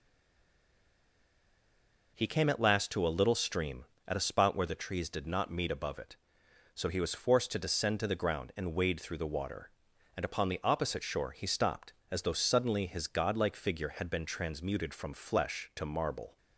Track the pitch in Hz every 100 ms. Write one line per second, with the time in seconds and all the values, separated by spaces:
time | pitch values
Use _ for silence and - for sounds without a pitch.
0 | _ _ _ _ _ _ _ _ _ _
1 | _ _ _ _ _ _ _ _ _ _
2 | _ - 110 156 156 135 113 101 - 107
3 | 85 85 104 117 - 90 76 64 - _
4 | - 95 - - 98 - 85 95 - 92
5 | 82 82 73 92 82 85 85 71 73 71
6 | - - _ _ _ - _ - 90 92
7 | 85 - - 127 - 101 92 - 107 107
8 | 107 90 87 76 65 - 90 82 92 82
9 | - 80 78 73 67 50 - _ _ _
10 | _ - 95 - 98 90 104 135 - -
11 | - - 67 - 98 - 104 65 - -
12 | _ 90 - - - 127 123 104 92 85
13 | 80 - 85 110 107 - 101 82 76 -
14 | 87 87 80 - 85 76 90 101 80 -
15 | 82 - - 101 69 - - - 76 76
16 | 78 62 57 _ _